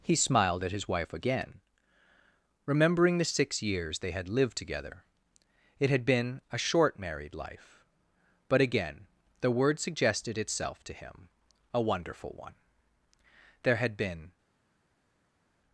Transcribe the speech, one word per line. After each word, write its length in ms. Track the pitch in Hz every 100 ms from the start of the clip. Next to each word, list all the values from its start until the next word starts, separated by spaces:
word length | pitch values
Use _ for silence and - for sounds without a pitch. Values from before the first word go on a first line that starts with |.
He 140 | -
smiled 480 | 165 - 123 92 90
at 80 | 92
his 160 | 101 92
wife 260 | 90 82
again, 480 | 82 120 127 - - _ _ _ _ _ _ _ _ _ _
remembering 540 | - 147 160 170 175 175
the 60 |
six 360 | 165 - 139 -
years 380 | 107 92 80 -
they 120 | 95
had 160 | 87 87
lived 300 | 120 131 -
together. 460 | - 73 71 - _ _ _ _ _ _ _ _
It 100 | 139
had 160 | 139
been 360 | 120 123 123 131 _
a 60 | 117
short 420 | - 170 151 -
married 360 | 90 73 76
life, 480 | 82 71 - - - _ _ _ _ _ _ _
but 120 | 131
again 460 | 135 117 80 76 - _ _ _
the 100 | 127
word 280 | 120 135 156
suggested 580 | - 160 123 104 - 107
itself 460 | 107 - 67 -
to 80 | -
him 360 | 87 64 - 90 _ _ _ _
a 80 | 123
wonderful 520 | 110 95 82 - -
one. 220 | - - - _ _ _ _ _ _ _ - - _
There 140 | 131 113
had 180 | 120
been 360 | 104 101 85 80 _ _ _ _ _ _ _ _ _ _ _ _ _ _